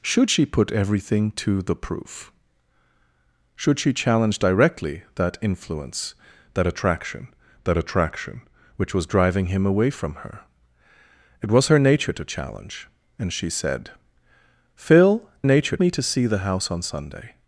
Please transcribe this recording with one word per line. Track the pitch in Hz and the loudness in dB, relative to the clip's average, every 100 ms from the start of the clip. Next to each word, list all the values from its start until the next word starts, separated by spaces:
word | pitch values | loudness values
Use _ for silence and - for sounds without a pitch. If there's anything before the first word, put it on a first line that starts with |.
Should | - - 254 | 0 2 2
she | - 143 | 2 2
put | - 104 | 2 0
everything | 110 98 104 - 107 107 | 0 0 0 0 0 0
to | - - 98 | -2 -2 -2
the | 92 85 | -2 -6
proof? | - - - - - _ _ _ _ _ _ _ _ _ _ _ _ | -6 -10 -10 -18 -20 _ _ _ _ _ _ _ _ _ _ _ _
Should | - - 139 | -4 0 2
she | 143 | 0
challenge | 127 - 113 110 101 | 0 0 2 2 2
directly | 92 95 156 - 76 76 - - | 2 4 2 2 -8 -8 -12 -4
that | 90 - | -4 -2
influence, | 107 90 - 80 65 - - _ - - _ | -4 -4 -6 -10 -8 -10 -10 _ -20 -20 _
that | - 90 | -2 -2
attraction | - 98 82 - - - _ _ _ | 0 -2 -2 -6 -12 -16 _ _ _
that | - 82 | -2 -2
attraction | 80 95 80 - - - _ _ _ - | 0 0 -2 -4 -12 -14 _ _ _ -6
which | 92 | -2
was | 95 80 | -2 0
driving | 101 92 92 92 | 2 2 2 0
him | 95 | 0
away | 98 98 123 | 0 2 0
from | - 78 78 | -2 -10 -10
her? | - - - _ _ _ _ _ _ _ _ _ | -16 -18 -20 _ _ _ _ _ _ _ _ _
It | 104 | 2
was | 117 135 | 4 6
her | 151 | 6
nature | 135 143 - | 6 4 0
to | - | -6
challenge, | - - 67 50 53 - - _ _ - | -10 -10 -10 -12 -14 -18 -20 _ _ -8
and | 95 | -6
she | - 85 | -4 -6
said: | - 73 64 - - _ _ _ _ _ _ _ | -4 -4 -6 -10 -20 _ _ _ _ _ _ _
"Phil, | _ - 160 190 220 - _ | _ 6 8 8 4 -4 _
nature | 135 139 - - | 4 4 2 0
me | 180 | 0
to | 160 | 0
see | 127 131 120 | -2 0 0
the | 104 | 0
house | 98 95 - | 0 -2 -2
on | 87 | -6
Sunday!" | - 76 73 - - _ | -6 -8 -10 -14 -18 _